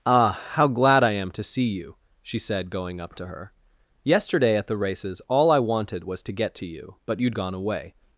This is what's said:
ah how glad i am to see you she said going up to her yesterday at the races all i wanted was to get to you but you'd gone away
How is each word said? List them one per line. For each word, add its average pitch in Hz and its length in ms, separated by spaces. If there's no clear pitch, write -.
ah 120 360
how 147 140
glad 131 360
i 113 80
am 98 200
to 107 120
see 127 240
you 90 280
she - 160
said 92 320
going 90 280
up 85 180
to 90 100
her 90 240
yesterday 139 540
at 101 80
the 110 120
races 98 500
all 147 240
i 147 80
wanted 107 460
was 92 180
to - 100
get 104 220
to - 120
you 82 380
but 110 160
you'd 120 160
gone 92 180
away 95 420